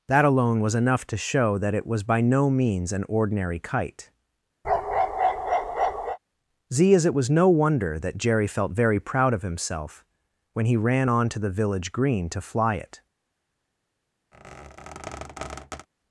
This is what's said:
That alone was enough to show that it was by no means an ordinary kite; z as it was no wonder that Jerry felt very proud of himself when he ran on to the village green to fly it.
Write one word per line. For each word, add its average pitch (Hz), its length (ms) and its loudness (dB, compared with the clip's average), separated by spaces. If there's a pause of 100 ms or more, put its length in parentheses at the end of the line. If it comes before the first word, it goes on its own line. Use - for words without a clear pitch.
That 143 180 6
alone 120 360 4
was 107 140 2
enough 123 320 2
to 107 100 -6
show 110 400 0
that 101 160 0
it 104 140 -2
was 110 160 -2
by 113 180 2
no 135 280 4
means 110 420 0
an 98 160 -2
ordinary 101 520 -2
kite; - 520 -6 (2500)
z 180 220 4
as 170 120 4
it 175 80 2
was 131 160 0
no 165 180 4
wonder 147 520 2
that 90 180 -6
Jerry 110 300 2
felt 95 240 -4
very 107 280 2
proud 131 340 0
of 92 80 -4
himself 85 640 -8 (500)
when 117 120 -2
he 120 100 2
ran 127 340 2
on 117 220 2
to - 80 -8
the 101 120 -2
village 95 420 -2
green 113 360 0
to 95 120 -6
fly 110 340 0
it. - 260 -10 (3000)